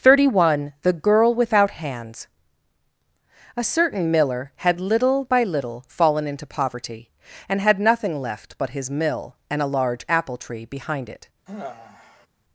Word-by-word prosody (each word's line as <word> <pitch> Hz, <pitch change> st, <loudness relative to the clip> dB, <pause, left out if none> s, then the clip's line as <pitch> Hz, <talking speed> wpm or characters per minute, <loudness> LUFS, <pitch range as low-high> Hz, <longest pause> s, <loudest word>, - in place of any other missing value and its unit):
Thirty 260 Hz, -10 st, +7 dB
one 145 Hz, -1 st, -2 dB
The 180 Hz, +3 st, +3 dB
Girl 215 Hz, +7 st, +4 dB
Without 215 Hz, -4 st, +4 dB
Hands 120 Hz, -9 st, -9 dB, 1.3 s
A 240 Hz, -, -3 dB
certain 230 Hz, -, +1 dB
miller 140 Hz, -4 st, +1 dB
had 175 Hz, 0 st, 0 dB
little 255 Hz, +7 st, +1 dB
by 250 Hz, -1 st, +2 dB
little 130 Hz, -, -4 dB
fallen 150 Hz, -1 st, +2 dB
into 145 Hz, 0 st, -7 dB
poverty, 120 Hz, -5 st, -6 dB, 0.4 s
and 195 Hz, 0 st, -1 dB
had 210 Hz, -1 st, +4 dB
nothing 210 Hz, -9 st, +1 dB
left 115 Hz, -4 st, -9 dB
but 135 Hz, -3 st, -3 dB
his 135 Hz, -1 st, -6 dB
mill 145 Hz, -3 st, -3 dB, 0.2 s
and 150 Hz, 0 st, -2 dB
a 145 Hz, -, +1 dB
large 130 Hz, -3 st, -2 dB
apple 165 Hz, -7 st, 0 dB
tree 115 Hz, -2 st, -11 dB
behind 140 Hz, -1 st, -7 dB
it. -, -, -17 dB
155 Hz, 145 wpm, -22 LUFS, 130-210 Hz, 1.3 s, Thirty